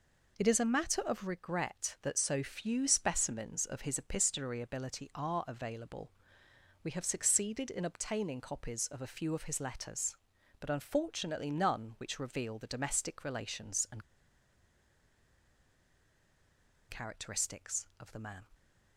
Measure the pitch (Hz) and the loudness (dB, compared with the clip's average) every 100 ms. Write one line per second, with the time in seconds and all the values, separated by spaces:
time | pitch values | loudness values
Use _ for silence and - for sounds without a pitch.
0 | _ _ _ - 214 226 233 262 330 - | _ _ _ 4 6 6 6 4 4 2
1 | - 233 190 180 - 175 151 - - - | 2 0 -2 -4 0 2 0 -2 -6 -2
2 | 147 - - 139 139 - 214 240 269 - | 0 2 2 2 0 -4 0 2 6 6
3 | 185 - - 113 110 - - - 151 123 | 6 4 2 0 -4 -4 -2 -2 -2 -2
4 | - 127 - - 131 120 120 131 127 - | -2 2 2 2 -4 -4 -4 -4 -4 -8
5 | 143 - 151 170 - 117 120 113 117 120 | -10 -4 0 0 -2 -4 -6 -6 -8 -10
6 | - - - - - - - - 165 180 | -10 -14 -20 -20 -20 -20 -20 -8 -4 -2
7 | - - - - 208 220 262 - 175 - | 0 2 4 4 4 -2 -2 0 -2 -2
8 | - 214 190 127 - 143 - 117 - 131 | -2 0 0 -2 -6 -6 -4 -2 -2 -4
9 | 131 - 160 160 - 143 135 - - - | -8 -2 0 0 -2 -2 -2 -4 -6 -2
10 | - - _ _ _ - 143 147 - 285 | -4 -4 _ _ _ -8 -2 -2 4 2
11 | 320 - 175 156 143 147 185 113 113 113 | 4 -2 -2 -2 0 4 4 4 -4 -8
12 | 123 - 131 139 117 110 113 123 135 - | -8 -4 -2 -2 -2 -4 -6 -2 0 0
13 | - - 143 123 110 - 104 101 - 110 | 0 -6 -4 -4 -4 -6 -2 -2 -2 -6
14 | - _ _ _ _ _ _ _ _ _ | -12 _ _ _ _ _ _ _ _ _
15 | _ _ _ - _ _ _ _ _ _ | _ _ _ -20 _ _ _ _ _ _
16 | _ _ _ _ _ _ _ _ - - | _ _ _ _ _ _ _ _ -14 -8
17 | 110 - - 101 - 104 - - - _ | -8 -8 -4 0 0 -2 -6 -6 -6 _
18 | - 113 107 95 104 - _ _ _ | -12 -8 -8 -10 -14 -20 _ _ _